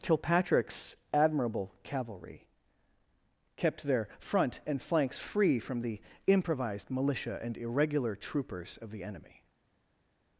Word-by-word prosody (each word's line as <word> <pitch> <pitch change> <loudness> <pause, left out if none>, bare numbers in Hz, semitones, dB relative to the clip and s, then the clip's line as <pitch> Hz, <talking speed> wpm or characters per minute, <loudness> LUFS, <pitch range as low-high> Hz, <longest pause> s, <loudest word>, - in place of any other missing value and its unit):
Kilpatrick's 170 +2 +2 0.2
admirable 125 -10 +3
cavalry 115 -10 -7 1.1
kept - - 0
their - - +1
front - - +1
and 140 -4 -1
flanks 145 -5 +1
free 205 - +3
from 120 +1 -4
the 115 -3 -4 0.3
improvised 150 - +2
militia 130 0 0
and 115 -1 -5
irregular 125 -1 +1
troopers 105 - -5
of 115 - -11
the 105 -3 -8
enemy. 100 -6 -12
130 Hz, 110 wpm, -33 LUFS, 110-150 Hz, 1.1 s, admirable